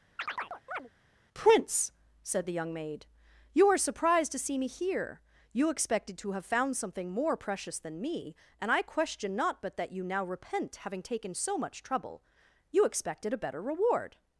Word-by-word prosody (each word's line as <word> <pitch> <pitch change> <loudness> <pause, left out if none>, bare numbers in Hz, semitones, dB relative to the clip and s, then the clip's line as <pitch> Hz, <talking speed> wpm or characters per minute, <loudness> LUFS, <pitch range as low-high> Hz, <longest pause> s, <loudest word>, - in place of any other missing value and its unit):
"Prince," 435 +1 +6 0.3
said 190 -3 0
the 180 -1 -4
young 165 -1 -3
maid, 155 -2 -8 0.5
"you 380 +7 +9
are 385 - +7
surprised 325 +1 +4
to 265 - -3
see 270 +1 -1
me 260 - 0
here; 365 - -3 0.3
you 285 +8 +3
expected 215 - 0
to 200 +2 -5
have 195 -3 -5
found 255 +3 +2
something 190 -6 -4
more 275 - +1
precious 195 -5 -5
than 160 +1 -10
me, 325 +7 -5 0.2
and - - -4
I 370 - +5
question 315 - -2
not - - 0
but 190 - -7
that 180 -1 -4
you 185 0 -5
now 190 +1 -1
repent 315 - -5
having 195 -2 -7
taken 220 -5 -5
so 395 - 0
much - - -6
trouble: - - -4 0.5
you 400 +4 +8
expected 240 - -1
a 265 - -2
better - - -5
reward." 385 - +1
235 Hz, 170 wpm, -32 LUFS, -, 0.5 s, you